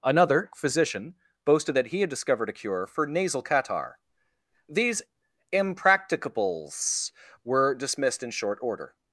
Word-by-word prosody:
Another, 170 +7 +5
physician, 160 +3 -1 0.3
boasted 150 0 +3
that 130 - +3
he 180 +4 -3
had 195 - +2
discovered 115 -4 -1
a - - -5
cure 95 -3 -5
for 155 -1 -2
nasal 155 -4 -1
catarrh! - - -1 0.7
These 225 +6 +1 0.5
impracticables 190 - +1 0.3
were 135 +2 +3
dismissed 135 0 -1
in 120 - -7
short 100 -2 -3
order. - - -6
150 Hz, 125 wpm, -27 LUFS, 130-180 Hz, 0.7 s, Another